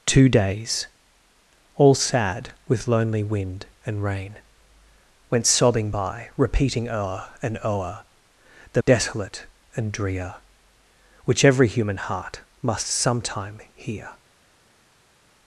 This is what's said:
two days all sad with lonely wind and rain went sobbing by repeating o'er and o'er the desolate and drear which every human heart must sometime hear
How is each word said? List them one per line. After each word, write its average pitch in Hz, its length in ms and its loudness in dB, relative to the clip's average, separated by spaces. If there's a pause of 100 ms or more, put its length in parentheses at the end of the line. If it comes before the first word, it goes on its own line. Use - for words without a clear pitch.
two 135 240 6
days 107 580 0 (880)
all 139 200 8
sad 117 580 -2 (140)
with 120 200 0
lonely 113 360 0
wind 98 440 -4 (180)
and 104 180 -6
rain 98 320 -6 (960)
went 120 180 0
sobbing 113 440 2
by 104 460 -6
repeating 127 520 0
o'er 98 400 -6 (140)
and 113 220 -6
o'er 101 400 -4 (680)
the 127 120 2
desolate - 600 0 (280)
and 110 180 -4
drear 92 440 -6 (880)
which - 200 2
every 131 220 8
human 104 300 -2
heart - 440 -8 (220)
must 113 240 -4
sometime 107 760 -4 (140)
hear - 420 -12 (1300)